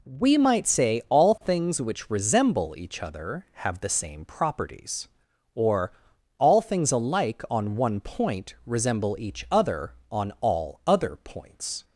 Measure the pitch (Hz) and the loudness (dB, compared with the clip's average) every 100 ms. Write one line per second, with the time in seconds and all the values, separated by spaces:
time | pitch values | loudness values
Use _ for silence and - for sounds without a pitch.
0 | - 135 262 294 269 226 - - 120 113 | -16 2 4 6 6 4 2 2 2 2
1 | - 139 180 220 - 175 170 160 113 107 | 2 6 6 4 0 0 0 -2 -4 -6
2 | - 107 101 208 269 120 78 78 87 - | -4 -2 2 4 4 2 -4 -8 -12 -10
3 | 85 80 80 156 - - 101 90 101 - | -10 -8 -8 -10 -12 -6 -6 -4 -4 -4
4 | 76 76 78 - 156 - 78 - - - | -4 -12 -16 -4 -4 -2 -8 -10 -12 -12
5 | - _ _ _ _ - 113 101 90 _ | -12 _ _ _ _ 0 2 2 -2 _
6 | _ _ _ _ 139 208 220 190 147 127 | _ _ _ _ 4 4 2 -2 0 0
7 | 120 185 147 - - 117 104 104 123 104 | 0 -2 -2 -6 -4 -4 -2 -2 -2 -2
8 | - - 226 95 - - - 117 120 110 | -8 -4 -4 -4 -10 -18 -6 -2 0 0
9 | 101 104 107 - - 202 202 80 73 - | -2 -4 -8 -10 -2 0 0 -4 -8 -14
10 | _ 104 101 - 113 85 78 - - 190 | _ -4 -4 -2 0 0 -4 -6 0 0
11 | - - - - - _ - - _ | 0 -8 -16 -16 -18 _ -12 -12 _